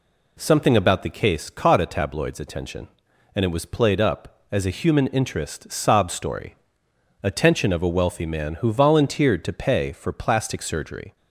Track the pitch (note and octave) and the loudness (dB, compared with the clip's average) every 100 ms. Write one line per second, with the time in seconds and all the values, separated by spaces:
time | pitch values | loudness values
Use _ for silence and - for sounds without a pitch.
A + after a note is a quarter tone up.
0 | _ _ _ - - D#3 D3+ A2+ F#2+ F#2 | _ _ _ -14 2 2 6 4 4 2
1 | - - A2+ D#2+ - - E3+ C3+ E2 - | -2 -2 0 0 -6 0 2 4 2 -2
2 | C#2+ D2 C2 C2 D2 - C2+ - A1+ _ | -4 -4 -6 -8 -10 -10 -10 -12 -16 _
3 | _ _ _ G#2 F#2+ E2 - - A2+ F#2+ | _ _ _ -2 -2 -2 -8 0 2 4
4 | G#2 C#2 - _ _ G#2 F#2 - E3+ D3 | 0 -2 -10 _ _ -2 -2 0 2 2
5 | C3 C3+ C3 - D2 - - - - G#2+ | 2 0 -2 -4 -6 -10 -12 -4 2 2
6 | F2+ - D#2+ G#1+ - _ _ _ _ _ | 2 -4 -6 -6 -10 _ _ _ _ _
7 | _ _ G2+ - E3 E3+ A2 F2 F2+ F2 | _ _ -6 2 2 2 0 0 0 0
8 | F2+ - E2 D#2+ D2+ E2 A#2 A2 C#3+ D#3 | -2 -2 -6 -4 -6 -2 -2 4 4 6
9 | C#3 - D3 F2 - - - A2 C#2 - | 2 2 2 2 -2 -4 -2 0 -2 -6
10 | - - - A2 - F#2+ - B2 - - | -10 -6 -2 -2 -2 -8 -6 -6 -6 -12
11 | G2 _ _ | -14 _ _